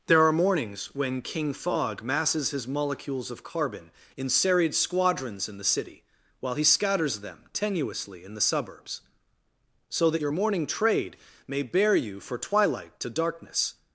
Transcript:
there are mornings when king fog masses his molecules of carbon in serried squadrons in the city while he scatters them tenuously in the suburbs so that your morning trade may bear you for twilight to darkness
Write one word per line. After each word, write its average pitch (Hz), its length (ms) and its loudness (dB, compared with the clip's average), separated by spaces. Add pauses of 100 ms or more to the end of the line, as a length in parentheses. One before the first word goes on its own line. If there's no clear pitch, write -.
there 160 180 8
are 160 80 6
mornings 160 600 0
when 131 280 -2
king 151 320 -4
fog 120 480 -2
masses 143 480 0
his 127 180 -4
molecules 143 640 -4
of 117 140 -8
carbon 107 480 -4 (260)
in 135 120 -4
serried 175 440 4
squadrons 143 720 0
in 101 100 -10
the 101 60 -10
city - 400 -2 (360)
while 127 160 -2
he 151 80 0
scatters 170 560 2
them 95 240 -12 (100)
tenuously 117 720 -4
in 98 100 -12
the 107 80 -4
suburbs 104 600 -2 (880)
so 165 200 4
that 156 140 0
your 147 120 0
morning 185 360 0
trade 156 500 0 (320)
may 139 140 -2
bear 196 340 2
you 104 240 -2
for - 180 -6
twilight 143 640 0
to 123 100 -6
darkness - 680 -4 (180)